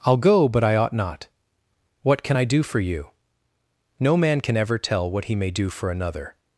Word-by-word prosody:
"I'll 125 0 +5
go 185 0 +5
but 120 0 +1
I 110 -1 +4
ought 115 +2 +1
not. 90 -9 -5 0.7
What 140 +1 +2
can 140 -2 0
I 125 0 +2
do 145 +5 +2
for 125 - -3
you?" 90 -7 -5 0.9
"No 145 +6 +3
man 155 -4 +2
can 120 -2 -2
ever 110 +1 0
tell 90 -4 -2
what 100 +1 -4
he 115 - -3
may 95 -2 -3
do 95 +1 -2
for 90 +1 -5
another. 90 -1 -7
115 Hz, 210 wpm, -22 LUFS, 95-135 Hz, 0.9 s, I'll